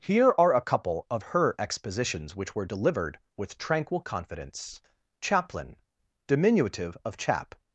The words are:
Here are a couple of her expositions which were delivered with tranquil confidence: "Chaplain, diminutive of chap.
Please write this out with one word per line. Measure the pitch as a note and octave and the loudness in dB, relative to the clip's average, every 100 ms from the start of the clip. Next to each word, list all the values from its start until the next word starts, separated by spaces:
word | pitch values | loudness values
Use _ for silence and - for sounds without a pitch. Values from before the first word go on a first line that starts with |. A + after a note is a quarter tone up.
Here | - G#3+ C4 F#3 | 2 6 6 6
are | F3 | 6
a | B2 | 4
couple | - C3 F2+ E2 - | 2 -2 0 -4 -4
of | A#2 - | -6 0
her | F3 D3 - | 2 2 0
expositions | G#2 - A2 G2 B2 F2 D2+ F2+ | -6 -6 -6 -4 -4 -4 -8 -8
which | F#2+ | -6
were | G#2+ | -6
delivered | F#2+ G2 C3+ B2+ D#2+ - _ - | -6 0 0 0 -6 -8 _ -10
with | G2 - | -10 -10
tranquil | - D#3 D3+ F3 | -2 -2 -2 -6
confidence: | - F#2+ E2 D2+ C2+ - - - _ _ _ _ | -4 -8 -8 -12 -12 -14 -16 -18 _ _ _ _
"Chaplain, | - F#3+ F3 E2+ C2+ - _ _ _ _ - | 0 0 0 -12 -12 -18 _ _ _ _ 0
diminutive | C#3 G3 A3+ G#2+ - F2 E2+ A2 | 4 4 4 2 -2 -8 -8 -12
of | - | -4
chap. | - - - - _ | -2 -2 -4 -20 _